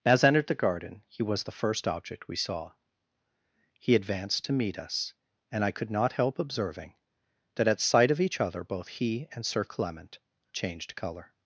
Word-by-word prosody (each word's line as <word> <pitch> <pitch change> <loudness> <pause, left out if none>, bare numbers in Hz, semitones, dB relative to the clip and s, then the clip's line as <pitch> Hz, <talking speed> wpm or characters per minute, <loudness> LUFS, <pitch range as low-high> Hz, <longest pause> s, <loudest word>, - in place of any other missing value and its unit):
As 125 +1 +7
entered 145 +2 +8
the - - +1
garden, 90 +3 -2
he - - -9
was 105 -3 0
the - - -9
first 110 -1 -1
object - - -5
we - - -8
saw. - - -3 1.1
He 125 - +4
advanced 100 -2 +1
to 140 - -1
meet 115 -8 0
us; - - -3 0.4
and 110 -1 0
I 100 - +2
could 110 +4 -6
not 110 +4 +2
help 130 +4 +1
observing, 120 - -4 0.6
that 115 - +2
at 110 -3 +4
sight 120 +1 +7
of 150 - +3
each 185 +1 +1
other 90 - -1
both 90 0 -7
he 120 +4 -3
and 115 -2 -7
Sir 110 -1 +1
Clement 85 -4 -7 0.4
changed 85 -4 -5
colour. - - -8
110 Hz, 185 wpm, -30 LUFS, 95-125 Hz, 1.1 s, entered